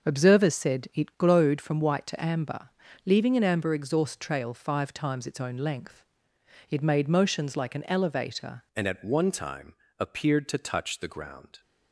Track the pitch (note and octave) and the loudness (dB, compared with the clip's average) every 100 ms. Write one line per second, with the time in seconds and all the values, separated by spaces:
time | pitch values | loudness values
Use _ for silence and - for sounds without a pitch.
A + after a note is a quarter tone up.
0 | D#3+ C#3 F3+ G3+ F#3+ - D3+ C3 - - | -2 6 8 8 6 2 -2 -2 -4 -4
1 | D3+ _ F3 F3 D3+ D3 - D#3 D3+ C#3 | -4 _ 4 6 4 2 -2 0 0 -2
2 | - - E3 E3 D3 - - _ - - | -6 -6 -4 -2 -4 -8 -12 _ -20 -12
3 | - G#3 A#3+ B3+ G3 F3 D#3+ D#3 C#3 D#3+ | 2 4 4 2 2 2 0 -4 0 0
4 | D3 - - D3 A#2+ A#2+ - C#3+ C#3+ - | 0 -6 -6 -4 -4 -8 -4 -2 -4 -6
5 | D3 C3 B2+ - B2+ B2 D3+ C3+ - - | -6 -4 -8 -8 -8 -4 -6 -6 -12 -20
6 | _ _ _ _ _ - - D3 D#3 D3 | _ _ _ _ _ -20 -8 -2 2 2
7 | C#3+ F3 F#3+ - C#3+ D3 B2 C#3+ - F#3 | 4 2 2 0 -4 -4 -6 -8 -4 -2
8 | F#3 C3+ B2 - C3 B2 _ - G2 F#2 | 0 -2 -6 -8 -12 -16 _ -4 -4 -4
9 | G2 D3 F#3 - D2 C#2 D2 _ _ _ | -2 0 0 -2 -8 -10 -16 _ _ _
10 | G#2 - D3+ D3 C#3+ C3+ - F2 - - | -8 -2 0 0 0 -8 -4 -4 -4 -10
11 | D#2+ - D2 C2+ B1 - _ _ _ | -10 -10 -14 -16 -20 -20 _ _ _